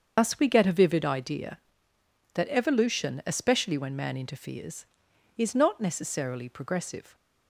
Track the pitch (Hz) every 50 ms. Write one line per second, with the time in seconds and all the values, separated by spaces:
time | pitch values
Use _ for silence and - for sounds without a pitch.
0 | _ _ _ 226 226 - - - 294 247 - 233 180 190 175 185 190 160 170 160
1 | 156 147 135 135 127 - 151 - - - - _ _ _ _ _ _ _ _ _
2 | _ _ _ _ _ _ _ - - - - 247 226 320 285 226 226 240 - -
3 | - 139 127 143 - - 160 - - 247 247 247 - 208 156 139 135 135 135 139
4 | 143 139 131 131 131 - 139 - - - 127 123 - 160 - - - _ _ _
5 | _ _ _ _ _ _ _ - 233 208 - 254 294 349 427 - 220 180 - -
6 | 160 - - 160 139 127 123 123 120 123 _ - 131 - 185 180 - - - -
7 | - - - _ _ _ _ _ _